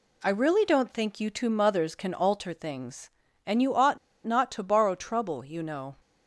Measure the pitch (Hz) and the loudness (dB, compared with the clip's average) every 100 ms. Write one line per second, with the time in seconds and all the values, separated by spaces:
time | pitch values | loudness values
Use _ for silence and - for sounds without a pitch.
0 | _ _ 190 202 277 392 403 285 254 - | _ _ -2 2 4 4 4 2 2 -2
1 | 214 - 214 - 240 214 208 196 160 - | -4 -4 -6 -2 -2 4 4 4 -2 -4
2 | 190 - 185 202 185 160 160 131 123 - | -8 0 0 0 -6 -8 -8 -8 -10 -14
3 | - _ _ _ - 226 269 240 277 - | -20 _ _ _ -2 0 2 4 2 2
4 | _ _ 220 233 254 - 185 214 214 180 | _ _ -2 0 0 -4 2 4 4 0
5 | - 233 202 139 135 165 160 147 135 143 | -4 -4 -4 -8 -8 -8 -8 -8 -10 -14
6 | _ _ | _ _